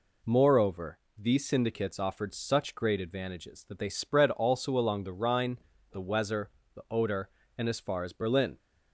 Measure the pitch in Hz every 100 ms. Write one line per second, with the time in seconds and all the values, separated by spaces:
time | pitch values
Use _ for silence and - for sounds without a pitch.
0 | _ _ - 123 139 131 101 85 80 -
1 | _ - 107 135 - 131 117 - 98 -
2 | 95 - 98 - - 139 - - 113 101
3 | 90 95 92 90 - - - 98 101 -
4 | - 147 143 - 117 127 - 127 117 104
5 | 95 92 117 123 123 123 _ _ _ 98
6 | 92 107 104 107 101 _ _ - - 113
7 | 113 98 98 _ _ - 117 110 - 92
8 | 90 - 113 131 113 67 _ _ _